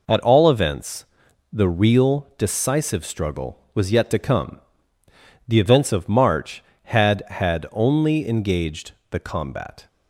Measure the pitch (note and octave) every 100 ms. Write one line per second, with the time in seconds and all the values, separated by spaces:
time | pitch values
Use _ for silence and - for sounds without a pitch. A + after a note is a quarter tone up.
0 | - A2 A#2 C3+ E3 A#2+ D#2 C#2 - -
1 | _ _ _ _ _ G#2+ F#2+ E2+ A2 B2
2 | C3 C#3+ - - G#2 - - C#3+ D3 F#2
3 | - - D#2 C#2 C2 - _ - F#2+ A2+
4 | A2+ - - A#2 C2 - _ _ _ _
5 | _ _ - _ - A2 F#2+ C3 C#3+ G2
6 | - A2 B2+ D#2 - - _ _ _ A#2
7 | G#2 G2+ - - F#2 E2 D2 G#2+ A#2+ D3+
8 | D#3 D#3 A#2 A2+ G2+ F2+ E2 D#2+ - _
9 | _ E2 - E2+ C#2+ - - - _ _